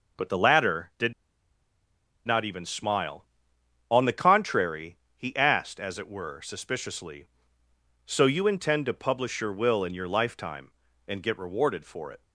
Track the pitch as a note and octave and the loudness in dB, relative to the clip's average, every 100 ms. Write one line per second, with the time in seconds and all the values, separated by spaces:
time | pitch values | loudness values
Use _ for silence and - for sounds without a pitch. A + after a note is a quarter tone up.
0 | _ - F#2+ F#2 A2+ D#3 A2+ E2 E2+ _ | _ -10 -4 4 6 6 4 -2 -8 _
1 | A#2 - _ _ _ _ _ _ _ _ | -4 -4 _ _ _ _ _ _ _ _
2 | _ _ A#2 A2+ G#2+ F2+ F2 - G#2+ G2+ | _ _ 0 0 0 -8 -10 -6 0 0
3 | D#2+ D2 _ _ _ _ _ _ _ A#2+ | -2 -8 _ _ _ _ _ _ _ 4
4 | B2+ - F3+ G#3 - A2+ F2 D#2 E2 - | 4 4 6 6 4 0 0 -4 -12 -18
5 | _ _ B2+ C3+ C#3+ B2 - - G2 F#2 | _ _ -6 2 4 2 -2 -10 -8 -8
6 | G#2 G2+ D#2+ C#2+ - G2 - B2+ - - | -10 -8 -10 -10 -12 -12 -6 -6 -6 -10
7 | E2+ D2 D2+ _ _ _ _ _ _ _ | -12 -16 -20 _ _ _ _ _ _ _
8 | - - C3+ D3+ G3+ G3 - D3+ B2 - | -8 4 4 4 0 0 0 0 -2 -2
9 | - B2+ B2 - A2 G2 A#2+ A2 F2+ F2+ | -2 -2 -4 -4 -6 0 2 2 -2 -4
10 | F2+ G2+ A#2 - F2+ C#2 C2 _ _ _ | -2 0 0 -4 -10 -10 -14 _ _ _
11 | - G2+ F2 G#2+ F2+ G2 D3 A2 D#2 F2 | -10 -4 -4 -4 -4 0 0 -2 -10 -12
12 | D2 - _ | -12 -14 _